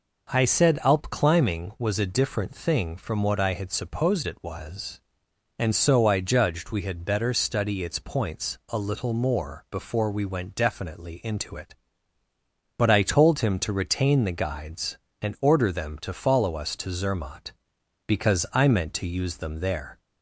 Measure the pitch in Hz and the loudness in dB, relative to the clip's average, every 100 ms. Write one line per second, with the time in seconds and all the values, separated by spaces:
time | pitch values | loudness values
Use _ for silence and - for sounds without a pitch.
0 | _ _ - 131 131 - 170 147 131 151 | _ _ -2 0 2 4 4 4 4 2
1 | - - 151 170 120 82 90 - 113 101 | 0 0 4 4 2 0 -8 -4 -2 0
2 | 98 92 135 - 92 - - 147 85 82 | 0 0 0 0 -4 -4 0 0 0 -6
3 | - 107 104 101 95 92 95 - - - | -4 0 0 2 0 -2 -6 -6 -6 -2
4 | 165 196 107 - 85 85 78 95 - - | 0 0 -4 -8 -10 -10 -12 -12 -14 -16
5 | _ _ _ _ _ - 113 110 - 131 | _ _ _ _ _ -2 0 2 4 6
6 | 110 98 95 123 98 82 - 107 90 87 | 6 2 2 2 2 0 -6 -4 -4 -6
7 | 87 104 120 123 - 110 101 101 85 - | -2 -2 0 -2 -2 -2 -2 -4 -4 -8
8 | - 135 95 71 - - _ 113 101 104 | -6 -4 -4 -6 -10 -10 _ -4 -4 -4
9 | 123 117 127 113 76 - _ 95 - 113 | -2 -2 0 0 -4 -12 _ -10 -4 -2
10 | 107 101 98 92 92 - 113 - 90 80 | 0 -2 -2 -4 -6 0 -2 0 -10 -8
11 | 90 82 113 104 - 73 71 - _ _ | -12 -8 -6 -4 -6 -10 -14 -20 _ _
12 | _ _ _ _ _ _ _ - 117 104 | _ _ _ _ _ _ _ 0 4 6
13 | 98 - 156 151 107 95 - 95 92 - | 4 6 6 6 0 0 0 -2 -2 0
14 | 135 143 101 87 80 73 76 82 - - | 2 4 2 0 -4 -4 -10 -8 -10 -10
15 | _ _ 104 - 139 156 107 85 78 76 | _ _ -6 0 4 4 4 0 -6 -8
16 | - - 131 131 95 78 76 - 95 90 | -8 -4 2 2 2 -2 -6 -8 -6 -2
17 | 98 92 71 - - _ _ _ _ _ | -2 -2 -6 -12 -18 _ _ _ _ _
18 | - 104 110 92 - 127 143 104 78 - | -2 2 4 2 2 4 4 4 2 -4
19 | 90 90 90 - 82 80 92 87 - - | -4 -2 -4 -4 -8 -4 -2 -2 -6 -18
20 | _ _ | _ _